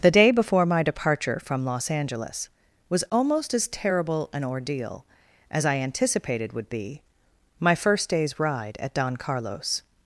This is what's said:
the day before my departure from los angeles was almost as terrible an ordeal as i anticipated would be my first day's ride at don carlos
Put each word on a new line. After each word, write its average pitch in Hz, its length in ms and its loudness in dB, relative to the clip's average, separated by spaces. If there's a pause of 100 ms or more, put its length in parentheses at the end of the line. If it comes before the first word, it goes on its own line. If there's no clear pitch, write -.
the 180 80 8
day 208 220 8
before 208 340 4
my 170 160 2
departure 147 640 0
from 131 180 -4
los 123 280 -4
angeles 135 580 -6 (400)
was 180 220 0
almost 294 420 0
as 233 140 0
terrible 170 680 -2
an 143 100 -4
ordeal 127 640 -6 (460)
as 151 120 0
i 147 140 2
anticipated 131 760 -2
would 113 180 -6
be 117 320 -8 (560)
my 170 160 4
first 202 340 0
day's 156 300 0
ride 123 400 -4
at - 160 -8
don 131 200 0
carlos 120 680 -6 (220)